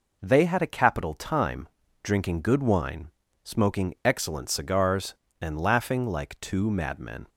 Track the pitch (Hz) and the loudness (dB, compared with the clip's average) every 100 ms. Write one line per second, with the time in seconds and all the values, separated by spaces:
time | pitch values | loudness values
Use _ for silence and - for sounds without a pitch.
0 | _ _ 95 135 170 180 170 - 120 - | _ _ 4 4 6 0 -2 4 4 4
1 | 80 76 - 156 85 64 - _ _ _ | -6 -8 -2 0 0 -2 -12 _ _ _
2 | - 101 90 85 78 139 131 95 67 78 | 0 0 0 -2 2 2 4 2 0 -8
3 | 76 _ _ _ - - 101 101 92 - | -14 _ _ _ -6 2 2 2 -4 0
4 | 123 135 - 76 62 - 73 95 92 95 | -2 0 -4 -6 -4 -6 0 2 2 0
5 | - - _ _ 82 76 90 120 - 127 | -4 -14 _ _ -6 -2 2 2 2 -4
6 | 120 78 71 - - 95 107 101 71 69 | -2 -4 -6 -12 -4 -2 0 -2 -4 -8
7 | 58 60 - | -12 -14 -16